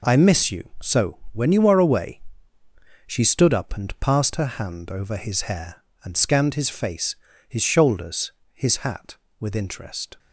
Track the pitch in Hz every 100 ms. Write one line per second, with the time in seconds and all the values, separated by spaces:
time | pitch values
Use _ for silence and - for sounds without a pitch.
0 | 123 127 190 170 - 92 - - - 127
1 | 92 - - 104 127 202 214 190 175 107
2 | 85 - - - - _ - - - -
3 | - - 113 - 175 110 - - 101 -
4 | - 139 139 - 139 - 98 87 85 95
5 | 101 107 113 98 - 90 82 - _ _
6 | 90 87 - 143 147 147 143 - 104 82
7 | - - _ _ _ 117 - 165 147 101
8 | 85 - - _ _ _ 127 - 135 101
9 | - - _ _ 110 107 95 - - -
10 | - - _